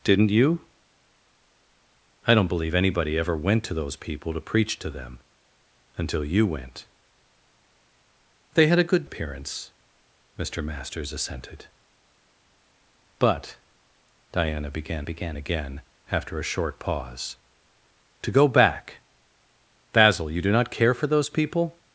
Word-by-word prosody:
"Didn't 105 +2 +5
you?" 140 +11 +3 1.6
"I 115 - +7
don't 110 -5 +5
believe 80 -2 -3
anybody 85 -4 +1
ever 80 0 -1
went 100 +8 +1
to - - -5
those 75 -4 -4
people 80 0 -7
to 80 - -6
preach 110 0 0
to - - -7
them, 65 -4 -13 0.7
until 75 - -3
you 100 +9 +3
went." 65 -7 -9 1.7
"They 160 - +8
had 175 +3 +5
a 175 -1 +3
good 175 -3 +2
appearance," 70 - -8 0.7
Mister 85 - -5
Masters 75 0 -7
assented. 75 - -7 1.5
"But," - - +1 0.7
Diana 75 -4 -2
began 80 0 -7
began 80 0 -7
again 75 -2 -5 0.3
after - - -3
a - - -3
short - - -4
pause, 60 -1 -6 0.9
"to - - -3
go 140 +2 +7
back; 125 - +4 0.9
Basil, 105 -8 +7
you 85 +3 -3
do 100 - +1
not 120 +2 +2
care 120 +2 +4
for 150 +4 -2
those 150 -1 +2
people?" 170 +2 -1
85 Hz, 125 wpm, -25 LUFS, 75-115 Hz, 1.7 s, They